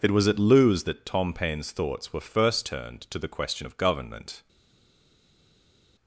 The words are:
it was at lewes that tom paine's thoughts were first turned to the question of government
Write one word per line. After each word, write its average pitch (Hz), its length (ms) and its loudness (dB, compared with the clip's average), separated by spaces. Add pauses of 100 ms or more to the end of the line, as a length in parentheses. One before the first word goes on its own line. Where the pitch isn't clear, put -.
it 104 80 2
was 101 180 4
at 104 120 2
lewes 107 460 6
that - 200 -6
tom 92 300 -2
paine's 78 380 -6
thoughts - 420 -6
were 78 80 -6
first 110 440 0
turned 60 360 -10 (100)
to - 80 -8
the 78 80 -6
question - 400 -6
of - 140 -14
government 67 640 -4 (1600)